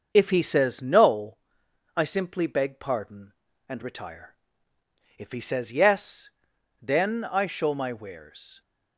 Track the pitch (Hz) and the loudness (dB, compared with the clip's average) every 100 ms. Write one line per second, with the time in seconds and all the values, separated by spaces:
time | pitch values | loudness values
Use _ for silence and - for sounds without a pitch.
0 | _ 208 190 180 156 147 131 - 127 185 | _ 2 4 2 4 2 2 -2 2 6
1 | 196 107 107 _ _ _ _ _ _ - | 6 4 -8 _ _ _ _ _ _ -2
2 | 156 196 185 185 160 139 135 135 139 120 | 0 0 -2 -4 -2 0 -2 -4 -4 -4
3 | 101 101 101 _ _ _ _ 127 120 - | -4 -16 -20 _ _ _ _ -10 -10 -10
4 | 92 80 - _ _ _ _ _ _ _ | -12 -14 -20 _ _ _ _ _ _ _
5 | _ _ 104 123 - 131 113 123 202 196 | _ _ -12 -4 -2 -2 -4 4 4 4
6 | - - - _ _ _ _ _ 117 147 | -2 -4 -8 _ _ _ _ _ -2 0
7 | 196 233 220 190 196 - 156 143 127 113 | 0 -4 -4 -2 -2 -2 -2 -2 -6 -8
8 | 101 85 76 - - - _ _ _ | -12 -16 -18 -16 -16 -16 _ _ _